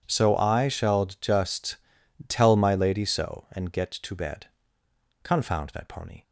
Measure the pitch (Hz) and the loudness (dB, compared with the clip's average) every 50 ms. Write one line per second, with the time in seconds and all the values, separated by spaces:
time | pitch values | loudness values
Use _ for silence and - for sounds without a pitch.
0 | _ - - - 113 104 101 - 101 104 110 120 131 139 - - 117 107 101 101 | _ -6 0 2 4 4 4 4 2 2 2 2 0 -2 -2 0 0 2 2 2
1 | 98 95 - _ - - 104 98 92 - - - - - - _ _ _ _ _ | 0 -2 -6 _ -2 0 2 2 2 -2 -6 -8 -8 -10 -12 _ _ _ _ _
2 | _ _ _ - - - - - 117 113 110 104 101 101 98 95 95 95 95 104 | _ _ _ -20 -12 -10 0 4 6 6 6 6 4 4 2 2 2 0 0 0
3 | 104 - - - 80 80 80 82 - _ - 95 92 90 - 90 90 - - - | -2 -4 -4 -4 -4 -6 -8 -14 -16 _ -8 -8 -8 -4 -4 -4 -6 -6 -8 -16
4 | - - 98 87 85 73 71 - - _ _ _ _ _ _ _ _ _ _ _ | -12 -12 -8 -8 -8 -8 -8 -12 -16 _ _ _ _ _ _ _ _ _ _ _
5 | _ _ _ _ _ - 175 160 - - 90 78 73 - - - - - - - | _ _ _ _ _ -2 -2 -2 0 -2 -4 -4 -6 -8 -12 -14 -14 -14 -14 -14
6 | 82 85 - - _ _ | -14 -14 -16 -20 _ _